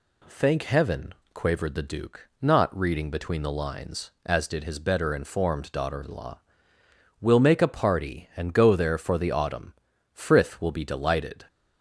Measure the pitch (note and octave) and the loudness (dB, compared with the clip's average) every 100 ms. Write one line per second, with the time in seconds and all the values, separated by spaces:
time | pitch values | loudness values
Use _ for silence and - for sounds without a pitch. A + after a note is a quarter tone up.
0 | _ _ - - C#3 D#3 - C#3+ C3+ C#2+ | _ _ -20 0 2 2 0 0 2 -2
1 | - - _ - E2+ E2+ D#2+ D#2 D2 D2+ | -8 -18 _ -4 -2 0 -2 -6 -8 -10
2 | - - - _ C3+ D#3 F2 F#2+ F2+ D#2 | -10 -16 -20 _ 2 4 2 0 0 0
3 | D#2 D2+ - E2 D2 D2 C#2+ - - - | -2 -6 -4 -4 -2 -4 -6 -8 -10 -12
4 | - _ - E2+ - D#2+ D2+ D2+ E2 F#2 | -12 _ -2 -2 -2 -8 -8 -6 -2 -2
5 | D#2+ D2 C#2 - F2+ D2+ C#2+ D2 C#2 C#2+ | -2 -4 -6 -2 -2 -2 -6 -6 -6 -8
6 | C#2+ - B2+ - _ _ _ _ _ _ | -10 -12 -12 -16 _ _ _ _ _ _
7 | _ _ G#2+ A#2+ C#3 E3 E3+ - A2 E2+ | _ _ 4 6 8 6 2 2 2 2
8 | C#2+ - - - F2 G2 A2+ F#2 E2 D#2+ | -2 -12 -14 -8 0 6 6 6 2 -2
9 | - E2+ F2 C#2+ D2 B1+ - _ _ _ | -2 -2 0 -2 -2 -6 -12 _ _ _
10 | _ - - D3+ - - E2+ D#2+ D2 C#2 | _ -18 4 4 4 -4 -4 -4 -6 -2
11 | D2 E2 - - - _ _ _ | 0 0 -2 -16 -20 _ _ _